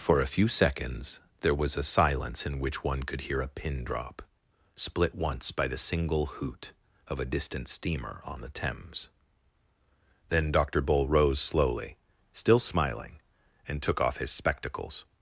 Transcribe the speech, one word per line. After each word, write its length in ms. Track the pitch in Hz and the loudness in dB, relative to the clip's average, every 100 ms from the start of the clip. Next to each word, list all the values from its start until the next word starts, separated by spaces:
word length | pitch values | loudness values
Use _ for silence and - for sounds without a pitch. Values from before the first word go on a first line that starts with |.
| - | 4
For 120 | 73 | 2
a 140 | 65 | 2
few 140 | - 110 | 2 2
seconds 720 | - 90 - 64 60 - - _ _ | 4 2 2 -6 -6 -8 -10 _ _
there 120 | 80 | 0
was 240 | 73 73 71 | 2 2 4
a 60 | |
silence 640 | 71 - 76 67 58 - - | 6 6 4 2 -2 -2 -2
in 120 | 69 | -2
which 240 | 65 - | -4 -2
one 200 | 73 67 | -2 -2
could 180 | 64 69 | -4 -8
hear 180 | - 67 | -4 -4
a 80 | 65 | -4
pin 360 | - 80 67 | -6 -6 -6
drop, 400 | 60 60 62 - - _ _ _ _ | -4 -6 -6 -14 -20 _ _ _ _
split 420 | - - - 87 | -2 -2 2 0
once 380 | - 80 65 - | 2 -2 0 0
by 160 | - 67 | 0 -2
the 100 | 64 | 2
single 500 | - 82 82 78 73 | 2 2 0 0 -2
hoot 460 | - 67 - - _ _ _ - | -4 -8 -8 -16 _ _ _ -10
of 100 | 67 | -8
a 60 | |
distant 420 | 65 73 - 67 64 | -4 -2 -2 -2 -2
steamer 540 | - 87 76 55 52 | -2 -2 -4 -6 -12
on 160 | - 65 | -12 -12
the 80 | 57 | -10
Thames. 600 | - 67 58 - - - _ _ _ _ _ _ _ _ _ _ _ _ | -6 -6 -6 -12 -10 -12 _ _ _ _ _ _ _ _ _ _ _ _
Then 240 | 82 78 | 0 2
Doctor 280 | 76 71 78 | 2 2 0
Bull 280 | 71 73 67 | 2 2 4
rose 320 | 76 73 67 | 4 4 2
slowly, 560 | - 80 67 58 55 - _ _ _ | 0 2 2 0 -8 -16 _ _ _
still 280 | - - 120 | -2 4 6
smiling, 600 | - 90 71 55 50 - _ _ _ _ - | 4 0 -2 -4 -12 -20 _ _ _ _ -8
and 160 | 73 | -4
took 180 | - - | -2 0
off 180 | 64 - | 0 0
his 120 | - | -2
spectacles. 760 | - 80 73 - - 50 - - _ | 0 0 -2 -6 -8 -10 -12 -16 _